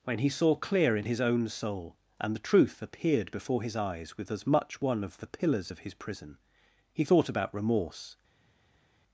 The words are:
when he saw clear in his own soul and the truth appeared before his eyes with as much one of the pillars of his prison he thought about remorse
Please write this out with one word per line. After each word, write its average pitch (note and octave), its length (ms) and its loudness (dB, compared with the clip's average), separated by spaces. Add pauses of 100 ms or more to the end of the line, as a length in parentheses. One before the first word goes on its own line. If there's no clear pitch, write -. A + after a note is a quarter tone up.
when A#2+ 160 -2
he C3+ 100 2
saw D#3 260 2
clear D#3 420 2
in G2+ 80 -2
his A#2 160 -2
own A#2+ 260 2
soul G2+ 480 -8 (240)
and A2 160 -2
the A2 60 -4
truth - 420 4
appeared B2 500 -2
before A2+ 300 -4
his A2 140 -6
eyes F2+ 400 -6
with - 160 -8
as G#2 160 -6
much - 340 2
one A#2+ 220 0
of F2+ 140 -8
the - 100 -12
pillars A2 460 -2
of F2+ 80 -12
his - 160 -12
prison D2+ 420 -12 (560)
he D#3+ 100 0
thought E3 280 6
about G2 240 -2
remorse G#2 640 -2 (960)